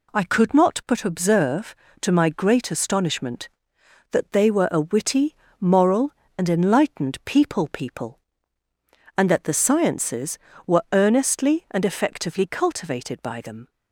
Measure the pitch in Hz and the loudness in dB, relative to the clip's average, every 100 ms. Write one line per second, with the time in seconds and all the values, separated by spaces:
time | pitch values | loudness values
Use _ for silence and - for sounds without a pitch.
0 | _ 214 175 - 226 285 339 - - 240 | _ -4 -2 2 4 4 4 0 -4 -2
1 | 196 165 180 214 139 151 - - _ _ | -2 -2 2 4 2 -2 -6 -18 _ _
2 | - 180 165 - 190 247 - 165 - 196 | 0 2 2 0 2 2 0 -6 -2 -2
3 | 175 - 127 120 - _ _ _ _ _ | -2 -4 -8 -8 -14 _ _ _ _ _
4 | _ - - 202 214 202 - 165 151 214 | _ -4 0 2 2 2 0 0 0 -2
5 | - 269 294 _ _ _ 180 185 185 196 | 0 -2 -2 _ _ _ 2 4 4 2
6 | 285 _ _ - 180 170 180 233 302 - | -2 _ _ -6 0 2 4 4 2 -2
7 | 135 - - 285 294 - 156 - 127 - | -6 -6 0 0 0 -2 -6 -6 -10 -10
8 | 117 _ _ _ _ _ _ _ _ _ | -12 _ _ _ _ _ _ _ _ _
9 | _ - 190 185 - 151 - 302 269 - | _ -2 2 0 0 -4 0 2 0 -2
10 | - 120 143 - _ - - 170 - 196 | -6 -8 -8 -12 _ -18 0 0 2 2
11 | 202 247 269 - 277 320 _ 190 190 - | 4 2 0 -2 0 0 _ -4 -4 -2
12 | - - 175 - 190 - 349 - 160 123 | -6 -4 -8 -4 -4 -2 -4 -4 -8 -8
13 | - 127 123 117 113 110 - _ _ | -8 -10 -8 -10 -14 -18 -20 _ _